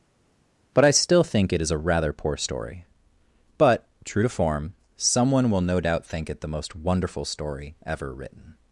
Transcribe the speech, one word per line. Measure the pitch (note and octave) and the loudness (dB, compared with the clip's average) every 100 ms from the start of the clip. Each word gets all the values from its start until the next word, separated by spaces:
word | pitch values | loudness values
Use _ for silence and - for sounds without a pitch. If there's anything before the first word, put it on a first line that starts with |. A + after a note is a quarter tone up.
| _ _ _ _ _ _ _ | _ _ _ _ _ _ _
But | - | 4
I | D3 | 6
still | C3+ - F3 | 4 4 4
think | D#3+ A2 F#2 | 4 2 2
it | E2+ | 0
is | D#2+ | 0
a | D#2 | -2
rather | D#2+ E2+ D2+ | 2 2 0
poor | - D#2 C#2+ | -2 -4 -4
story. | - B1+ A1+ F2+ - _ _ _ _ _ _ _ | -6 -8 -8 -14 -20 _ _ _ _ _ _ _
But, | D3 A2+ _ _ | 4 4 _ _
true | - G2+ | -4 0
to | A#2+ | 0
form, | - E2 D2+ D#2 - _ - | 0 0 0 -6 -12 _ -6
someone | - B2 B2+ C3+ B2 | -2 2 2 2 2
will | G2 | 0
no | F2+ F2+ | 0 0
doubt | E2 E2 - | 0 -2 -4
think | E2 D#2 | -8 -8
it | D2+ | -8
the | D#2 | -6
most | D#2 - E2 | -8 -8 -6
wonderful | E2 F2+ E2+ - D2 | -2 0 -2 -6 -8
story | - D2+ C#2 D2 - - | -8 -8 -8 -12 -14 -8
ever | D#2 C#2 | -8 -8
written. | C2 B1+ - D#2+ D#2+ _ | -10 -14 -16 -20 -20 _